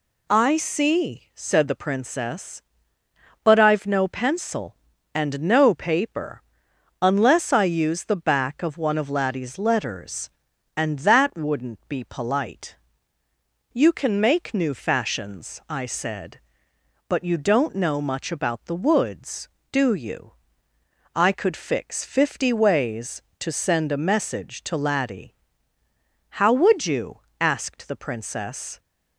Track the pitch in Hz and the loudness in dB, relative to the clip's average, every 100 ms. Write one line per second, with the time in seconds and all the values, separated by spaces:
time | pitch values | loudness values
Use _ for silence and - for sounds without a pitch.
0 | _ _ _ 214 247 311 - - 294 339 | _ _ _ 2 4 0 -2 0 2 2
1 | 262 117 _ - - 170 143 135 - 135 | -2 -8 _ -16 0 2 2 -2 -4 -6
2 | 127 - 120 147 - - _ _ _ _ | -6 -6 -6 -6 -12 -18 _ _ _ _
3 | _ _ _ _ - 220 214 208 202 196 | _ _ _ _ 6 8 8 6 2 0
4 | 190 - 247 349 - 117 95 _ _ _ | 0 0 -2 -2 -6 -8 -8 _ _ _
5 | _ 156 151 139 165 247 269 175 - 165 | _ -4 -2 -2 2 6 4 2 -2 -2
6 | 220 - 80 117 _ _ _ _ _ _ | -2 -6 -8 -12 _ _ _ _ _ _
7 | 185 196 233 339 - 240 185 165 156 170 | 2 6 6 4 4 2 2 2 0 -2
8 | - 190 - 139 131 - 170 151 156 151 | -4 -2 2 0 0 -4 -8 -2 -2 -2
9 | 139 143 135 131 127 - 214 226 131 95 | -2 -2 -2 -4 -10 -4 0 0 -2 -10
10 | - - - _ _ _ _ - 156 147 | -10 -12 -12 _ _ _ _ -4 -2 0
11 | 165 240 277 - 151 143 123 110 _ 139 | 4 4 4 -2 -4 -4 -6 -12 _ -8
12 | 117 - 120 139 113 - - _ _ _ | -8 -8 -4 -2 -4 -12 -20 _ _ _
13 | _ _ _ _ _ _ _ 233 311 - | _ _ _ _ _ _ _ 2 2 4
14 | 262 202 214 339 - 196 160 135 - 135 | 0 2 2 2 -2 -2 -2 -2 0 0
15 | 117 - 104 98 - - _ 147 127 - | 0 -6 -8 -12 -14 -18 _ -8 -6 -8
16 | 120 104 85 - _ _ _ _ _ _ | -8 -8 -12 -18 _ _ _ _ _ _
17 | _ 180 175 170 143 220 311 196 175 147 | _ -2 0 -2 2 2 2 0 -2 0
18 | 147 131 - 160 127 117 - 170 240 254 | -2 -4 -6 -4 -4 -4 -8 -2 2 2
19 | 117 101 - - - _ _ 269 269 190 | 2 -6 -14 -14 -14 _ _ 0 2 0
20 | 113 69 - _ _ _ _ _ _ _ | -4 -10 -12 _ _ _ _ _ _ _
21 | _ - 180 196 190 165 - 143 - - | _ 2 2 2 -4 -4 -2 -4 -2 -12
22 | - - 285 - 254 226 214 160 120 110 | -2 2 2 2 -2 4 4 4 0 -4
23 | 120 - _ _ - - - 165 151 143 | -10 -14 _ _ -8 -4 0 0 0 -2
24 | 165 208 - 110 90 - - 156 147 143 | 0 0 -2 -8 -10 -12 -6 -2 -2 -2
25 | 123 92 87 _ _ _ _ _ _ _ | -4 -8 -16 _ _ _ _ _ _ _
26 | _ _ _ - 202 254 381 392 175 135 | _ _ _ 0 2 6 4 4 2 -2
27 | 95 - _ _ 165 135 - - - 139 | -4 -12 _ _ -2 -2 -8 -14 -12 -10
28 | - 117 - 117 104 127 - - _ _ | -8 -8 -8 -8 -8 -10 -14 -16 _ _
29 | _ | _